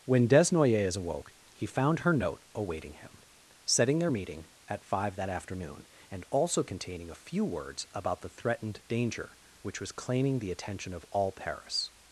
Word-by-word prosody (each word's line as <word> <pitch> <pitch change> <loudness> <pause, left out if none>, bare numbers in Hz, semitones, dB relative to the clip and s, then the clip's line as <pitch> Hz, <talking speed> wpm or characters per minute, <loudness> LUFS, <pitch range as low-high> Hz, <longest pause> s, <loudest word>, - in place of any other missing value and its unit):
When 125 -2 +6
Desnoyers 135 - +7
awoke 85 -4 -6 0.2
he - - -6
found 145 +5 +2
her 175 +1 +4
note 130 -8 0
awaiting 85 -8 -5
him, - - -19 0.5
setting 145 +4 +6
their 170 0 +3
meeting 90 - -3 0.2
at - - -7
five 100 -1 -2
that 95 -1 -4
afternoon 90 -4 -8 0.2
and 95 -2 -11
also 165 +4 +3
containing 90 - -9
a 80 - -13
few 195 - -3
words 200 - -5
about - - -3
the - - -10
threatened 110 -3 -3
danger 115 -1 -2 0.2
which - - -7
was - - -6
claiming 130 +1 0
the 100 -6 -4
attention 95 0 -7
of 85 - -11
all 100 -1 +1
Paris. - - -3
105 Hz, 170 wpm, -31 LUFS, 90-135 Hz, 0.5 s, Desnoyers